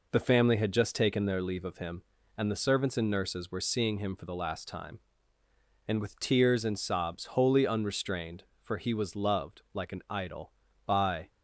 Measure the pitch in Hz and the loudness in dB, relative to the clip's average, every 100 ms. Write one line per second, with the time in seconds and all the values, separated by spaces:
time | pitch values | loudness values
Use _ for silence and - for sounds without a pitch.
0 | _ 120 - 123 120 113 107 104 110 - | _ 0 4 6 6 4 2 2 0 2
1 | 107 104 101 95 92 92 90 - 87 87 | 2 2 0 0 -2 -4 -6 -8 -8 -8
2 | _ _ _ - 104 101 - 135 131 123 | _ _ _ -4 -2 0 2 2 2 0
3 | 110 101 92 90 87 92 - 123 113 104 | 0 0 -2 -6 -6 -6 -2 0 0 -2
4 | 101 92 90 90 82 80 - 85 80 - | -4 -6 -8 -6 -4 -6 -8 -10 -12 -16
5 | _ _ _ _ _ _ _ _ - 110 | _ _ _ _ _ _ _ _ -4 -4
6 | 104 - - 127 127 123 110 104 - 92 | -4 -8 0 4 6 4 0 -4 -4 -2
7 | 85 85 - - 131 135 113 113 104 - | -2 -6 -4 2 4 4 2 0 -2 -4
8 | - 90 82 85 _ _ - 104 120 110 | -4 -4 -6 -12 _ _ -8 -4 -2 -2
9 | 98 104 101 98 76 - _ 101 90 92 | -2 0 0 0 -2 -14 _ -8 -8 -10
10 | - 101 92 78 - _ _ _ - 98 | -6 -6 -6 -10 -12 _ _ _ 0 2
11 | 98 82 80 _ | 2 -2 -8 _